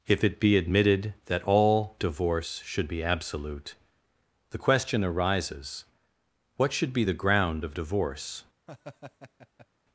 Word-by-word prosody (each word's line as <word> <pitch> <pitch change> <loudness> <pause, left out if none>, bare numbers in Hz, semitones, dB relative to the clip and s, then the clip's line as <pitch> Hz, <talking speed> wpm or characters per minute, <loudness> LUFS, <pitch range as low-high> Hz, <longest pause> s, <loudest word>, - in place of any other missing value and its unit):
If - - +2
it - - +1
be 105 -1 +5
admitted 100 +3 +3
that 90 +1 -2
all 105 +2 +3
divorce 85 -1 -2
should - - -3
be 85 -1 -6
absolute, 75 -4 -5 0.8
the - - -7
question 130 -4 +2
arises: 90 -6 -3 0.7
What 135 +2 +1
should 140 -3 -1
be 120 -3 +1
the 95 -4 +1
ground 90 -2 +1
of 75 -3 -8
divorce? 85 +6 -5
95 Hz, 120 wpm, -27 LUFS, 85-105 Hz, 0.8 s, be